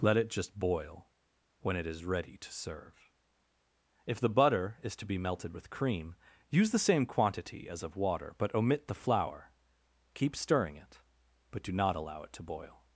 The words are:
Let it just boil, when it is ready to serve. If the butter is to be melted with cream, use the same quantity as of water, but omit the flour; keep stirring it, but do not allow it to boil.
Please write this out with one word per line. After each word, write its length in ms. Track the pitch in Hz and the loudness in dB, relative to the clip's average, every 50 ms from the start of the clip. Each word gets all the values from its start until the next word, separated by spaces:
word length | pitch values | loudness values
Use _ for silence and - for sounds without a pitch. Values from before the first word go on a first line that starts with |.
| - | 6
Let 140 | 107 107 | 6 4
it 140 | 110 113 110 | 4 2 0
just 260 | - 101 90 - - | -2 -6 -6 -6 -6
boil, 540 | 101 95 90 90 82 76 73 80 82 - _ _ _ _ _ _ _ _ _ _ _ | -2 0 0 0 0 -2 -8 -14 -16 -20 _ _ _ _ _ _ _ _ _ _ _
when 160 | - 95 92 | -2 -2 -2
it 100 | 87 82 | 0 -2
is 180 | 82 80 82 85 | -4 -6 -6 -2
ready 320 | 90 92 90 85 - 98 | -2 -2 -2 -2 -6 -12
to 160 | - - - | -16 -14 -12
serve. 600 | - - - - 80 76 - - _ _ _ _ _ _ _ _ _ _ _ _ _ _ _ _ _ _ _ _ _ _ _ | -12 -10 -8 -8 -10 -10 -14 -18 _ _ _ _ _ _ _ _ _ _ _ _ _ _ _ _ _ _ _ _ _ _ _
If 120 | - 120 - | -6 -2 2
the 100 | 123 113 | 2 4
butter 500 | 107 131 139 147 123 92 90 104 113 - | 6 6 6 6 6 2 0 -4 -8 -8
is 140 | - 107 - | -8 -8 -8
to 100 | - - | -8 -6
be 140 | 98 98 92 | -4 -4 -2
melted 340 | 92 92 90 - - 82 87 | -2 -2 -4 -4 -6 -10 -10
with 160 | 90 - - | -12 -14 -12
cream, 460 | - - 135 131 107 85 78 82 87 _ _ - - _ _ _ | -6 -2 -2 -2 -2 -2 -6 -10 -12 _ _ -20 -20 _ _ _
use 220 | - 165 214 214 | 2 4 4 4
the 80 | 247 220 | 2 2
same 260 | - - 180 151 131 | 4 6 6 6 4
quantity 640 | 120 - - 110 101 92 - - - - - - - | 2 2 2 2 4 2 -2 -10 -10 -12 -12 -10 -10
as 140 | 87 82 90 | -8 -8 -8
of 120 | 80 - | -8 -4
water, 380 | 98 98 95 87 78 76 78 76 - | 0 0 0 0 -2 -4 -10 -4 -2
but 160 | 104 104 - | -2 0 2
omit 320 | 110 113 120 139 147 - | 2 4 4 2 0 0
the 80 | - 98 | -8 -10
flour; 580 | - - 127 117 101 85 - 76 73 - - _ _ _ _ _ _ _ _ _ _ _ _ _ | -4 0 2 2 2 2 0 -4 -10 -16 -20 _ _ _ _ _ _ _ _ _ _ _ _ _
keep 200 | - 135 123 - | -2 -2 -2 0
stirring 400 | - - - 160 135 98 78 73 | -4 0 2 2 2 2 0 -4
it, 280 | 71 - - - - _ _ _ _ _ _ _ _ _ _ | -12 -18 -20 -20 -20 _ _ _ _ _ _ _ _ _ _
but 100 | - - | -10 -8
do 100 | - - | -6 -2
not 240 | 92 98 98 95 87 | 0 2 2 2 2
allow 280 | 80 78 78 76 76 76 | 0 -4 -6 -8 -10 -12
it 100 | - - | -14 -14
to 80 | - | -14
boil. 440 | 85 80 82 78 73 73 - - _ _ _ | -10 -10 -10 -10 -10 -14 -18 -20 _ _ _